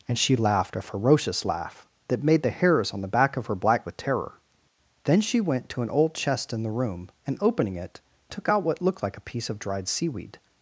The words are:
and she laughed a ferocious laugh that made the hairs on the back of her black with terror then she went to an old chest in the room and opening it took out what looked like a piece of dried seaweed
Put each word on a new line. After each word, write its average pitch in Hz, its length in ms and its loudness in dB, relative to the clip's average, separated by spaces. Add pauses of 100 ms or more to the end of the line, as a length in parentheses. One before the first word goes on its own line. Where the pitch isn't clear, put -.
and 117 100 0
she - 180 4
laughed 104 400 2
a 101 60 -4
ferocious 113 640 2
laugh 85 400 -6 (220)
that 123 160 -2
made 156 200 4
the 123 60 2
hairs 143 420 2
on 101 100 -8
the 98 60 -6
back 123 300 2
of 123 80 -6
her 107 100 -2
black 107 300 2
with - 120 -12
terror 117 420 -4 (640)
then 175 180 4
she 233 180 0
went 151 300 -2
to - 120 -6
an 113 80 -2
old 156 260 2
chest - 360 -4
in 113 120 -4
the 110 80 -2
room 101 380 -4 (160)
and 135 140 -4
opening 165 360 0
it 87 260 -10 (280)
took - 200 -4
out 208 140 2
what 156 180 -2
looked 180 220 0
like 101 120 -4
a - 60 -14
piece - 280 -8
of 104 100 -6
dried 98 280 -4
seaweed - 520 -6 (220)